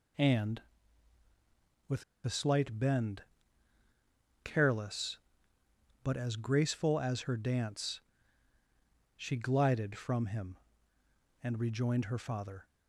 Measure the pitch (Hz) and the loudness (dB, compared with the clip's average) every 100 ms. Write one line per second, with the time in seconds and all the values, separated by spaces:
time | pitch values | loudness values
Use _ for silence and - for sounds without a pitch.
0 | _ - 143 120 107 113 - _ _ _ | _ 2 4 4 2 -4 -8 _ _ _
1 | _ _ _ _ _ _ _ _ - 139 | _ _ _ _ _ _ _ _ -6 -6
2 | - _ 123 - 147 143 127 110 135 131 | -6 _ -6 -2 2 2 2 0 2 2
3 | 110 98 - _ _ _ _ _ _ _ | 0 -4 -14 _ _ _ _ _ _ _
4 | _ _ _ _ - - 143 110 104 - | _ _ _ _ -4 4 4 4 -4 -6
5 | - - _ _ _ _ _ _ _ _ | -8 -8 _ _ _ _ _ _ _ _
6 | 135 131 123 110 113 139 156 - 160 151 | -4 -2 -2 -4 2 2 2 0 0 0
7 | 127 127 - 117 120 127 110 101 - - | 0 -2 -2 -2 0 0 -2 -6 -8 -10
8 | _ _ _ _ _ _ _ _ _ _ | _ _ _ _ _ _ _ _ _ _
9 | _ _ - 127 123 131 139 120 104 107 | _ _ -6 -4 0 4 4 2 -2 -8
10 | - 123 113 110 95 95 _ _ _ _ | -2 -2 0 -4 -6 -12 _ _ _ _
11 | _ _ _ _ 127 113 117 110 120 120 | _ _ _ _ -6 -2 -2 0 0 0
12 | 110 120 - 110 101 95 - _ | 0 -6 -4 -6 -6 -12 -18 _